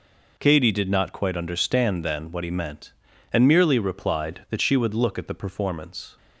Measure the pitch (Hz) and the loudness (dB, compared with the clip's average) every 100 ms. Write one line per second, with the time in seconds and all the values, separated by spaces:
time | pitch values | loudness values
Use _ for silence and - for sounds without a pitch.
0 | _ _ _ _ 143 151 123 101 95 98 | _ _ _ _ 4 4 4 0 0 0
1 | 90 - 95 87 85 87 - 127 120 90 | 0 -2 -2 -2 -4 -4 -2 0 0 0
2 | 82 76 78 87 85 90 80 73 - _ | -2 -4 -6 -6 -4 -4 -6 -10 -20 _
3 | _ _ _ 120 127 165 175 127 98 90 | _ _ _ 4 6 6 4 2 0 -2
4 | 98 78 78 85 - 107 - 135 117 107 | -2 -2 -4 -8 -8 -4 0 0 0 0
5 | 120 - - 95 98 - 98 85 80 - | -2 -2 -8 -8 -8 -4 -4 -4 -10 -16
6 | - _ _ _ | -18 _ _ _